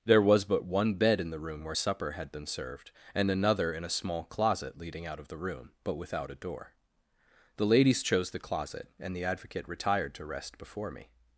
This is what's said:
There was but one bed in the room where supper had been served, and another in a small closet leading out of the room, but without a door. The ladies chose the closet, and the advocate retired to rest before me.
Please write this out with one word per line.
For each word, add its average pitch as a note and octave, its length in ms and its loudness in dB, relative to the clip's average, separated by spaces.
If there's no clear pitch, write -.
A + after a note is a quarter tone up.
There A2 160 8
was G2+ 240 8
but G2 200 0
one G2 300 2
bed G#2+ 260 4
in E2 80 -4
the D#2+ 100 -6
room D#2 240 -6
where D#2+ 120 -6
supper E2 400 -2
had D#2+ 180 -8
been D2 160 -10
served, - 440 -8
and G2 140 2
another F#2+ 440 2
in E2 100 -6
a E2+ 60 -8
small E2+ 340 -4
closet G2+ 560 -2
leading E2 260 -10
out D#2 140 -8
of D2+ 100 -16
the D#2+ 80 -10
room, D#2 340 -8
but F#2 120 -4
without E2 360 -6
a C#2+ 60 -12
door. - 380 -10
The G#2 100 2
ladies B2+ 360 6
chose F#2 280 0
the F2+ 80 -8
closet, - 520 -6
and F#2 140 -6
the F2 100 -4
advocate F2+ 420 -6
retired F2 480 -2
to - 100 -12
rest C#2+ 320 -10
before G#2 360 -10
me. G#1+ 160 -16